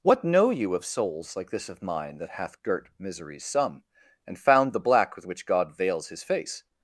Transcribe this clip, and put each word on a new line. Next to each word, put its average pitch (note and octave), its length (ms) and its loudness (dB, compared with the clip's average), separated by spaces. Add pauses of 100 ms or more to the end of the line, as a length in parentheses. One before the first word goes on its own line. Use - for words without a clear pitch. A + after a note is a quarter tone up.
What B3+ 200 6
know F#3 260 4
you A2+ 240 0
of F2 100 -2
souls E2+ 520 -4
Like F#2 160 -8
this - 180 -6
of F#2 140 -14
mine D2+ 340 -6
that D2+ 140 -10
hath - 320 -10
girt F#2+ 340 -2
misery's E2 480 -12
sum, A#2 380 -4 (420)
And - 140 -12
found C3+ 340 6
the A2 60 -2
black A#2 360 4
with F2 120 -14
which F2+ 180 -8
God F2+ 320 0
veils F#2 320 -2
His - 160 -12
face? - 400 -6 (200)